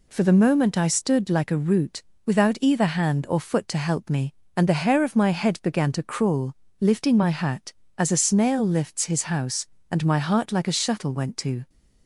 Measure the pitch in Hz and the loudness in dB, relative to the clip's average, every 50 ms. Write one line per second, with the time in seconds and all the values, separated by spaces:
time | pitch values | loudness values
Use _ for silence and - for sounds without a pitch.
0 | _ _ - - 185 185 185 190 214 247 285 285 262 208 - 185 170 165 - - | _ _ -4 0 4 6 6 6 6 6 4 4 2 2 0 0 0 0 0 -2
1 | - - 262 254 202 - 175 165 151 - 165 151 147 165 196 190 143 - - - | 0 0 0 0 0 0 0 -2 0 0 -2 -2 0 2 2 2 0 -2 -6 -16
2 | _ - - _ _ - 202 208 202 214 220 - 269 269 285 240 220 170 156 175 | _ -20 -20 _ _ 0 2 2 2 2 0 0 0 0 2 2 0 0 0 0
3 | 175 156 147 143 139 - 175 165 - - - 208 - - - 156 143 165 165 - | 0 0 0 -2 -2 -2 -2 -4 -2 -2 -4 -4 -2 -2 -4 -4 -2 -2 -2 -4
4 | - - 147 139 135 139 _ - - - _ 180 175 180 165 147 156 226 262 294 | -2 -4 -2 -2 -2 -4 _ -14 -20 -8 _ 0 2 2 0 0 2 2 2 2
5 | 302 262 - 220 202 196 180 170 190 220 175 - - 170 156 175 151 143 139 - | 0 0 2 2 2 2 0 0 -2 -2 -4 -2 -6 -4 -2 0 -2 -2 -2 -4
6 | 151 - - - 226 202 160 139 131 131 - - - - _ _ 202 190 220 - | -8 -8 -4 -2 0 0 0 -2 -4 -6 -8 -14 -20 -20 _ _ 2 2 2 2
7 | - 285 247 214 196 175 160 151 175 147 127 - _ - _ _ - - _ - | 2 2 2 4 4 2 0 0 -2 -4 -4 -6 _ -18 _ _ -20 -20 _ -4
8 | 180 156 180 160 - - 202 202 220 247 269 262 233 190 170 165 151 - _ - | 0 0 0 0 0 2 2 2 2 2 0 0 0 0 0 0 -2 -4 _ -8
9 | - - 165 151 - - 170 147 131 127 - - - _ - - _ _ 175 165 | -4 -4 -4 -4 -2 -4 -4 -4 -4 -4 -6 -8 -8 _ -18 -20 _ _ -4 0
10 | 156 160 156 151 143 156 196 226 233 - 208 190 165 185 170 - - - 226 - | 0 2 0 0 0 0 0 0 0 0 -2 -2 -2 -2 -4 -4 -2 -4 -4 -4
11 | - 143 131 131 135 131 - - - 139 127 123 131 _ _ _ _ _ _ _ | -4 -6 -4 -4 -6 -6 -8 -6 -6 -4 -6 -6 -8 _ _ _ _ _ _ _
12 | _ | _